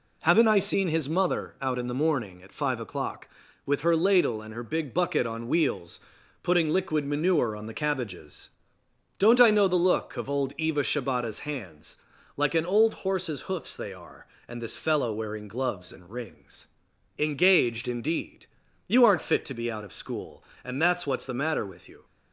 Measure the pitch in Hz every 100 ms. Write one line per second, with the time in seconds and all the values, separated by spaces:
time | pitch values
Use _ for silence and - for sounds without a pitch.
0 | _ _ 160 180 226 208 - 202 190 160
1 | 135 170 180 120 90 - 135 127 123 127
2 | 160 143 101 90 92 - 143 117 113 143
3 | 123 - - - - _ - 139 165 165
4 | 185 190 139 110 107 110 117 160 156 160
5 | 175 143 117 113 117 165 143 101 85 -
6 | - - _ _ - 175 156 175 - 156
7 | 139 147 175 170 117 107 107 107 151 139
8 | 110 90 76 - - _ _ _ _ _
9 | _ _ 208 240 233 208 196 175 180 139
10 | - 127 117 143 135 - 160 147 135 147
11 | 131 123 117 104 147 143 92 78 - -
12 | _ _ _ - 143 160 170 202 220 -
13 | 190 190 - 143 - 185 - - 107 92
14 | 80 71 - - - 120 117 - 160 151
15 | 120 107 107 107 104 110 131 95 - -
16 | 87 117 107 - _ - - _ _ _
17 | _ - 156 143 185 185 123 113 123 120
18 | 120 165 85 - - _ _ _ - 233
19 | 233 180 - 156 - 117 117 110 101 -
20 | - 113 87 73 - - 123 131 170 175
21 | - 127 - 123 156 143 101 87 - 76
22 | _ _ _